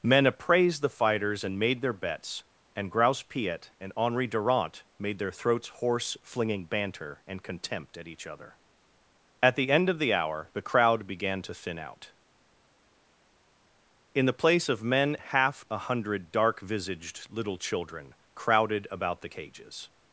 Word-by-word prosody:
Men 135 +4 +7
appraised 175 +4 +4
the 145 - +2
fighters 105 -3 +1
and 95 0 -4
made 120 +3 +2
their 130 -3 0
bets, 95 - -6 0.3
and 100 -2 -5
Grouse 120 +5 +4
Piet 100 - -5
and 95 +1 -12
Henri 120 +3 0
Durant 125 +2 0
made 100 0 -5
their 100 -2 -3
throats 120 +2 -1
hoarse 120 0 -2
flinging 110 -6 -3
banter 80 -6 -5
and 95 -1 -10
contempt 90 -2 -8
at 85 0 -13
each 80 -1 -13
other. - - -15 0.9
At 125 0 +8
the 135 0 +1
end 165 +6 +5
of 180 -4 0
the 155 - +3
hour 80 0 -1
the - - -5
crowd 115 -2 +4
began 95 0 -4
to - - -9
thin 85 -2 -9
out. 75 -5 -14 2.0
In 135 -1 +4
the 130 - +1
place 165 0 +5
of 110 - -1
men 140 +4 +3
half 135 -1 +1
a 110 - -3
hundred 105 -8 -4
dark 110 -1 +2
visaged 95 -5 -7
little 105 -3 -5
children 85 -2 -6 0.2
crowded 110 -2 +2
about - - -4
the - - -10
cages. - - -13
110 Hz, 160 wpm, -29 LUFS, 95-130 Hz, 2.0 s, At